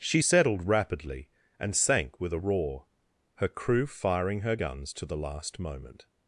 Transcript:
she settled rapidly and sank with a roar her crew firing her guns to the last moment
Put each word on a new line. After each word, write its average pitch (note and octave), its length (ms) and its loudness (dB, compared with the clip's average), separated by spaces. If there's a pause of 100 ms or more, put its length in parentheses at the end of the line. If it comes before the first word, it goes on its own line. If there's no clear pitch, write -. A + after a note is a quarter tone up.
she D#3+ 200 2
settled A2+ 480 4
rapidly D2+ 600 0 (300)
and G2+ 160 -4
sank F2+ 460 2
with F2 120 -2
a E2 60 0
roar E2 520 -2 (480)
her F#2+ 120 0
crew B2+ 380 0
firing F#2+ 560 0
her A2+ 140 0
guns C#2 400 -4
to - 120 -8
the D#2 120 -6
last D2 420 -8
moment C2 480 -10 (200)